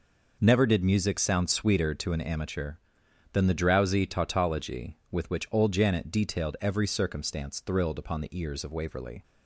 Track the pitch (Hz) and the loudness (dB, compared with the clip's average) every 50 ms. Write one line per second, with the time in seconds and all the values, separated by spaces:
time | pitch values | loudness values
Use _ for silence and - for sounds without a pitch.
0 | _ _ _ _ _ _ _ _ 104 107 123 120 135 110 110 98 90 95 98 101 | _ _ _ _ _ _ _ _ 6 6 6 6 6 4 4 4 6 4 4 4
1 | 87 101 92 - - - 98 90 87 - - - - 107 101 87 80 78 73 - | 2 0 -2 0 0 0 2 0 2 0 -2 0 2 2 2 4 2 0 -2 -2
2 | - 87 85 80 65 73 82 78 78 - - 76 71 73 76 - _ _ _ _ | -2 -2 -2 -2 -2 -2 -4 -4 -4 -6 -6 -6 -6 -8 -10 -14 _ _ _ _
3 | _ _ _ _ _ _ - 98 95 92 90 78 87 90 90 98 101 92 95 101 | _ _ _ _ _ _ 0 2 2 2 2 4 4 4 6 6 4 4 2 0
4 | 95 - - 90 82 - - 95 90 87 78 76 - - 62 62 58 - - _ | 0 0 -2 -4 -4 -2 0 0 0 0 -2 -4 -6 -6 -8 -8 -10 -12 -14 _
5 | _ _ - 87 - - 87 82 - _ - 110 110 107 90 92 107 104 92 82 | _ _ -4 -4 -2 -2 -4 -6 -4 _ 0 2 2 2 2 2 2 2 2 -2
6 | - 80 85 107 104 - - 87 80 76 73 - - 104 92 104 107 95 - - | -4 -2 -2 -2 -2 -2 -2 -4 -4 -4 -4 -4 -4 -2 -2 -2 -2 -2 -2 -2
7 | 98 87 - 76 - - - 76 69 69 - - _ - 95 95 87 80 73 71 | -2 -2 -4 -6 -8 -6 -6 -6 -8 -8 -10 -10 _ -2 0 0 0 0 -2 -6
8 | - - 85 78 76 - - 90 85 76 71 69 - 71 76 80 80 80 - 64 | -6 -6 -6 -6 -6 -6 -6 -6 -6 -6 -6 -6 -8 -8 -6 -6 -6 -6 -8 -10
9 | 62 60 60 - - _ _ _ _ | -10 -10 -12 -14 -18 _ _ _ _